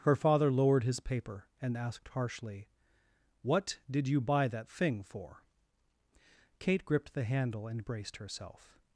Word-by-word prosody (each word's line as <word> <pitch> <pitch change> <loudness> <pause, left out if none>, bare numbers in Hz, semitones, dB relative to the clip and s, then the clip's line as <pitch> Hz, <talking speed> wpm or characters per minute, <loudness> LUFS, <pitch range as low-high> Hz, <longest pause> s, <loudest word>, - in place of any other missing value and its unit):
Her 145 -1 +7
father 150 +1 +5
lowered 135 0 +6
his 125 +1 0
paper 110 -7 -6
and 125 -3 -2
asked 120 -2 -7
harshly: 110 -5 -6 0.7
"What 165 - +1
did 140 0 0
you 145 +2 +4
buy 140 +2 +3
that 115 -2 -7
thing 140 - -1
for?" - - -14 1.2
Kate 190 0 +1
gripped 150 -1 0
the 140 - -2
handle 120 -3 -1
and 115 -2 -7
braced 105 -3 -7
herself. 100 -2 -12
125 Hz, 145 wpm, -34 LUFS, 115-140 Hz, 1.2 s, Her